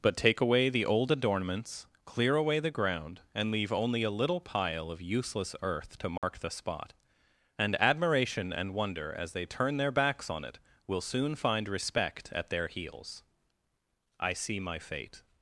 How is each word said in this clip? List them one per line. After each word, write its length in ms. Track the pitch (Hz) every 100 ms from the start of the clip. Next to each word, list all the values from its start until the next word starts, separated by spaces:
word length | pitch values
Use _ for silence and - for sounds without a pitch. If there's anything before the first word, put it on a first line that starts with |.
But 160 | 110 92
take 240 | 117 113
away 280 | 120 120 131
the 160 | 127
old 260 | 101 107 127
adornments, 720 | 147 120 98 90 92 110 - - _
clear 300 | - - 120
away 240 | 151 151 151
the 120 | 156
ground, 500 | 131 98 85 78 90 -
and 160 | 104 107
leave 200 | 110 104
only 320 | 104 117 117
a 80 | 110
little 280 | 104 143 175
pile 520 | - 104 92 82 80
of 100 | 85
useless 540 | 87 113 - 107 92 -
earth 360 | 95 80 - -
to 100 | 92
mark 300 | 87 92 -
the 100 | -
spot, 440 | - - 78 - - _ _ _ _ _ -
and 180 | 104 101
Admiration 720 | 113 151 170 143 123 - 90
and 200 | 82 95
Wonder, 400 | 98 101 85 76
as 200 | - 85
they 120 | 90
turn 320 | 87 - 131 143
their 140 | 139
backs 380 | 135 139 135 -
on 160 | 80
it, 140 | 65 - _ _ -
will 140 | 95
soon 340 | - 127 143
find 320 | 151 123 110 101
Respect 640 | 98 - - 87 - -
at 160 | - -
their 180 | 85 85
heels 560 | - 80 60 - - _ _ _ _ _ _ _ _ _ _
I 140 | 90
see 260 | 92 - 101
my 180 | 92 80
fate." 440 | - 76 - - _ _